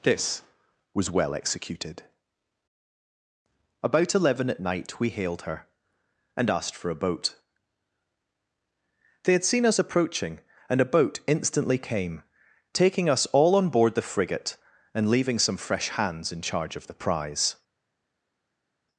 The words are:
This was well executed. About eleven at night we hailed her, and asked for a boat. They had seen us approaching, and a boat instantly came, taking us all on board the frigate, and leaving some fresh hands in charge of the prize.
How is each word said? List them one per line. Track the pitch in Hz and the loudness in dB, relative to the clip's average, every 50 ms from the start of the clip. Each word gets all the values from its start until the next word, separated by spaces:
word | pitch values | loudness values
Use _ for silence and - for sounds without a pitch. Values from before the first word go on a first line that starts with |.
| - | 4
This | 131 117 - - - - - - _ _ _ _ _ _ _ _ _ _ | 2 2 2 0 -6 -6 -8 -12 _ _ _ _ _ _ _ _ _ _
was | 101 92 95 | -2 -2 0
well | 87 92 80 71 71 | 0 0 0 0 -2
executed. | - - - - - - - 90 - - 80 80 - - _ _ _ _ _ _ _ _ _ _ _ _ _ _ _ _ _ _ _ _ _ _ _ _ _ _ _ _ _ _ _ _ _ _ _ - | -4 -4 -6 -6 -6 -8 -10 -10 -10 -10 -12 -12 -14 -18 _ _ _ _ _ _ _ _ _ _ _ _ _ _ _ _ _ _ _ _ _ _ _ _ _ _ _ _ _ _ _ _ _ _ _ -2
About | 123 - 156 180 180 - | 0 2 2 2 2 2
eleven | 202 175 147 123 123 151 127 | 2 2 2 2 2 0 -2
at | - - | -2 -2
night | 92 90 92 87 - - - - | -2 -4 -2 -4 -6 -10 -4 -2
we | 117 117 | -2 -2
hailed | - 104 95 87 87 85 - | -2 -2 -2 -2 -4 -4 -6
her, | 85 80 78 - _ _ _ _ _ _ _ _ _ _ _ _ _ _ | -8 -8 -8 -10 _ _ _ _ _ _ _ _ _ _ _ _ _ _
and | - 123 107 | -2 0 0
asked | 95 82 - - - | 0 -2 -4 -6 -12
for | - - 90 | -6 -6 -6
a | 82 73 | -4 -2
boat. | 92 92 87 - - - - _ _ _ _ _ _ _ _ _ _ _ _ _ _ _ _ _ _ _ _ _ _ _ _ _ _ _ _ _ _ _ _ _ _ _ _ _ _ | -2 -2 -2 -2 -6 -8 -8 _ _ _ _ _ _ _ _ _ _ _ _ _ _ _ _ _ _ _ _ _ _ _ _ _ _ _ _ _ _ _ _ _ _ _ _ _ _
They | - 185 | 2 2
had | 175 180 | 2 2
seen | - - 240 240 | 0 0 4 4
us | 233 208 | 4 4
approaching, | - 180 - - 175 170 151 - - - 82 80 76 _ _ _ _ _ _ | 2 0 2 2 2 2 2 -2 -6 -6 -6 -8 -12 _ _ _ _ _ _
and | 127 131 | 2 2
a | 127 127 | 2 4
boat | - 165 139 98 - - _ | 4 4 4 4 0 -6 _
instantly | - 151 160 - - - 147 120 - 131 | 0 0 0 0 -2 -2 -2 0 0 0
came, | 131 - - 120 101 92 87 82 73 _ _ _ _ _ _ _ _ _ _ _ | -2 -2 -4 -4 -2 -2 -4 -6 -10 _ _ _ _ _ _ _ _ _ _ _
taking | - 180 185 185 - 180 160 | 2 2 4 4 2 2 2
us | 131 - - | 2 2 0
all | - - 139 151 175 190 | 2 4 4 6 6 6
on | 196 190 170 | 4 2 4
board | 127 117 113 113 - | 4 4 4 4 2
the | 120 | 0
frigate, | - - - 101 92 85 87 - - - - _ _ _ _ _ _ _ _ | -4 -2 -2 -2 0 0 -2 -6 -6 -10 -12 _ _ _ _ _ _ _ _
and | 113 107 107 | 0 2 2
leaving | 113 127 131 131 120 | 2 2 2 0 0
some | 110 - - 98 | 0 0 -2 -2
fresh | 92 - - 104 87 - - | -6 -4 -4 -4 -4 -4 -6
hands | - - 107 95 82 82 82 - | -2 -2 -2 -2 -2 -6 -8 -8
in | 87 85 | -8 -8
charge | 82 - - 87 80 78 - | -6 -4 -4 -4 -4 -4 -8
of | 76 - | -12 -12
the | - - | -14 -16
prize. | _ - 101 87 78 76 76 73 - - - - _ _ _ _ _ _ _ _ _ _ _ _ _ _ _ _ _ _ _ _ _ _ _ _ _ _ _ _ | _ -2 -2 -2 -2 -4 -6 -4 -2 -4 -4 -4 _ _ _ _ _ _ _ _ _ _ _ _ _ _ _ _ _ _ _ _ _ _ _ _ _ _ _ _